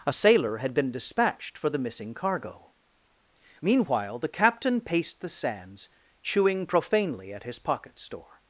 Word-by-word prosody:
A -, -, +1 dB
sailor 210 Hz, -, +6 dB
had 130 Hz, +1 st, -5 dB
been 135 Hz, -2 st, +1 dB
dispatched 225 Hz, -, 0 dB
for 150 Hz, -, -1 dB
the 150 Hz, -, -2 dB
missing 115 Hz, -3 st, -4 dB
cargo. 190 Hz, +4 st, -5 dB, 0.9 s
Meanwhile 170 Hz, -, +1 dB
the 155 Hz, -, -2 dB
captain 230 Hz, -, +2 dB
paced 170 Hz, -4 st, -1 dB
the 180 Hz, -, -6 dB
sands, 100 Hz, -, +1 dB, 0.3 s
chewing 195 Hz, -2 st, +2 dB
profanely 170 Hz, -, 0 dB
at 100 Hz, -, -12 dB
his 120 Hz, 0 st, -6 dB
pocket -, -, -4 dB
store. -, -, -9 dB
160 Hz, 150 wpm, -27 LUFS, -, 0.9 s, sailor